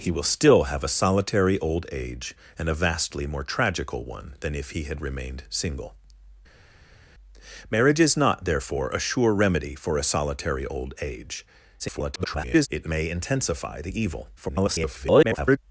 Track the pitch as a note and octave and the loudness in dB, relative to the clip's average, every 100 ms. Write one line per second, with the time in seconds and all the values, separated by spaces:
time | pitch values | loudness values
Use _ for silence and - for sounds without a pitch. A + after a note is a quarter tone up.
0 | F#2 D#2 - - D3+ G#2+ C#2+ C#2 C2+ - | 0 0 -2 4 8 8 6 -2 -2 2
1 | F#2+ G2 G2 G#2+ F#2 G2 D#2+ E2 - C#2 | 2 2 2 2 4 2 0 -2 -4 -8
2 | B1 B1 - - - - E2 D#2 E2+ E2 | -8 -8 -12 -14 -18 -6 -2 0 0 0
3 | - D2+ C#2+ D2 C#2 - A#2 D#2+ C#2 A#1+ | -4 -4 -6 -6 -4 0 0 0 -4 -6
4 | A#1+ G#1+ - - D#2+ D2 C#2 E2+ D2 D2+ | -8 -12 -14 -8 -6 -6 -6 -8 -6 -6
5 | C#2+ C2+ B1+ C2 - - - C2+ - - | -6 -6 -8 -12 -8 -6 -6 -6 -10 -16
6 | - - - - - - - - - - | -20 -20 -20 -20 -20 -20 -20 -20 -20 -20
7 | - - - - - - - A2 C3+ D3+ | -20 -20 -20 -20 -20 -20 -2 4 4 6
8 | D#3+ D#3 C3+ - F2+ D2+ - C#2+ C2 - | 4 6 4 2 0 -2 -2 -4 -2 -4
9 | - - A#2 G2+ G2+ E2 C#2+ C2+ - D2+ | -2 2 4 4 4 2 -2 -6 -2 -2
10 | C#2+ D#2+ D2 C#2+ E2+ C2 C2+ C2+ C2 - | 0 0 -2 -2 -4 -4 -4 -6 -8 -8
11 | C#2+ - - - - - - _ - - | -8 -8 -12 -14 -16 -20 -20 _ -8 -4
12 | C#2+ - F2+ D2+ D2+ D#3+ C#3 D#2 D#2+ D#2+ | -6 -4 -6 -4 2 2 2 -4 -2 -2
13 | D#2+ F2 - C3+ - E2 - A1+ E2+ A2 | -2 -4 -2 -2 0 -4 -6 -8 -6 -4
14 | G#2+ A1 - - - D2+ G2 - D#2+ - | -4 -4 -12 -10 -6 0 0 0 -4 -4
15 | - C#3 A2+ A2+ G2 C#3 - | 6 8 8 4 2 2 2